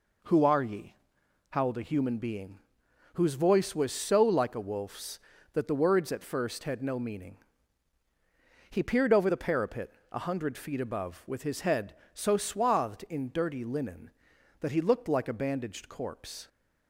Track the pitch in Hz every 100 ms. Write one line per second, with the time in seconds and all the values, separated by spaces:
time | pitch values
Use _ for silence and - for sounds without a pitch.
0 | _ _ - 170 147 147 120 104 - _
1 | _ _ _ _ _ 139 131 120 110 151
2 | 127 117 117 104 95 98 _ _ _ _
3 | _ - 170 131 170 196 - 151 131 -
4 | - 202 233 165 120 120 98 104 101 -
5 | - - _ - _ 156 147 143 165 190
6 | 151 123 - 139 120 - 160 123 135 127
7 | 120 101 92 92 _ _ _ _ _ _
8 | _ _ _ _ _ _ _ - - 240
9 | 262 214 185 180 - 147 104 120 92 _
10 | _ 113 170 185 156 123 - 135 120 110
11 | 90 85 - 131 151 131 180 135 98 -
12 | _ - 214 208 - 202 247 196 117 101
13 | - 156 127 160 170 135 117 143 120 87
14 | - _ _ _ _ _ 147 160 170 240
15 | - 139 123 113 135 139 117 - - -
16 | 117 - - - - _ _ _